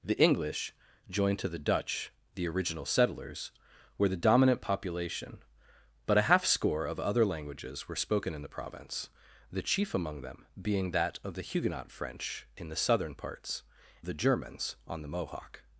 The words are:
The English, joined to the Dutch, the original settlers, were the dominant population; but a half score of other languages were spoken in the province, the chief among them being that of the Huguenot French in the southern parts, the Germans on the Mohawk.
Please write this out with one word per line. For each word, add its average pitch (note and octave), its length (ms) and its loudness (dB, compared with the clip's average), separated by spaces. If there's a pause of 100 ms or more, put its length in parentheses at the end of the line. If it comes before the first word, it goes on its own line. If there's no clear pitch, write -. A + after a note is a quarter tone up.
The - 140 0
English, B2+ 560 2 (380)
joined G2 280 2
to F#2+ 100 -2
the E2 100 -4
Dutch, - 520 0 (220)
the F2 140 -2
original E2 380 -2
settlers, - 640 0 (480)
were G2+ 100 6
the F#2+ 80 0
dominant B2+ 420 6
population; F2 840 -4 (640)
but G#2 100 6
a G#2 60 6
half F3 200 6
score D#2 440 2
of D#2+ 120 -4
other G#2+ 240 4
languages D2 640 -2
were E2 80 -6
spoken F#2+ 380 0
in D2 80 -6
the - 160 -10
province, - 520 -8 (420)
the F#2+ 100 -2
chief - 320 -2
among D#2 280 -2
them B1+ 260 -12 (120)
being F#2+ 300 2
that E2+ 340 0
of F#2 120 -6
the A2+ 80 -4
Huguenot A2+ 480 -2
French - 560 -8 (100)
in E2 120 -8
the D#2 120 -4
southern F#2 320 0
parts, - 480 -10 (440)
the F2 100 -4
Germans D2+ 600 -2 (100)
on E2 140 -6
the D2+ 80 -8
Mohawk. - 540 -6 (160)